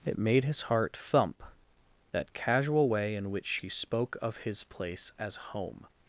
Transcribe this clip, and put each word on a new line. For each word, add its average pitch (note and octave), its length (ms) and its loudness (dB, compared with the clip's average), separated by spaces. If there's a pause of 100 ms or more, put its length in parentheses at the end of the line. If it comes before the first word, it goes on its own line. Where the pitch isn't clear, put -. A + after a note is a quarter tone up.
It - 120 0
made A2+ 280 4
his D3+ 180 -2
heart A2+ 340 2
thump, - 460 2 (680)
that E2 220 -2
casual C#3+ 560 2
way G#2+ 280 2
in G2 160 -4
which G2 160 -4
she - 220 -4
spoke - 520 -2
of A2+ 160 -2
his - 260 -6
place - 560 -8
as G#2 160 -6 (160)
home. F2+ 340 -6 (240)